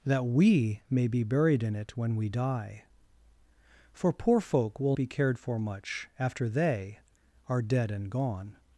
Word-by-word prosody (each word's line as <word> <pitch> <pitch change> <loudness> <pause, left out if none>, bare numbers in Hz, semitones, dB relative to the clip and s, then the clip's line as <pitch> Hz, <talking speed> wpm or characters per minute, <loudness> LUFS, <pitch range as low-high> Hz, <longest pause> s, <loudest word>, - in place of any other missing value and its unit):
That 135 -2 +2
we 125 - +5
may 125 -2 +2
be 120 +1 0
buried 140 +2 +3
in 110 -2 -2
it 105 +1 -10
when 115 -1 -1
we 110 -1 -2
die, 115 -3 -4 1.1
for 175 -2 0
poor 235 +6 +4
folk 125 - -1
will 135 0 +1
be 135 -2 -1
cared 130 -2 0
for 120 -2 -5
much 100 -3 -6
after 130 -2 -2
they, 110 - -1 0.5
are 125 -1 0
dead 115 -1 0
and 100 -1 -6
gone.' 105 -7 -4
120 Hz, 165 wpm, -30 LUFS, 105-135 Hz, 1.1 s, we